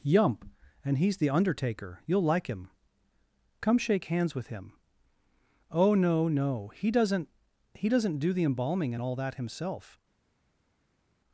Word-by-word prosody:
"Yump, 145 - +3 0.3
and 140 -1 0
he's 190 +6 +2
the 150 -6 +2
undertaker. 130 - -1
You'll 190 +4 +2
like 165 +3 +1
him. 95 -6 -8 0.9
Come 220 +3 +4
shake 215 -6 0
hands 170 -1 -1
with 130 -5 -7
him." 105 -5 -12 1.0
"Oh 185 +6 +5
no, 170 -4 +3
no! 140 -9 -1
He 200 - -3
doesn't 200 - +2 0.5
he 205 - -2
doesn't 220 -9 +2
do 170 +6 0
the 180 -2 0
embalming 135 0 -1
and 120 - -5
all 125 +1 -4
that 135 -1 -4
himself? 120 -4 -8
160 Hz, 145 wpm, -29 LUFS, 125-190 Hz, 1.0 s, Oh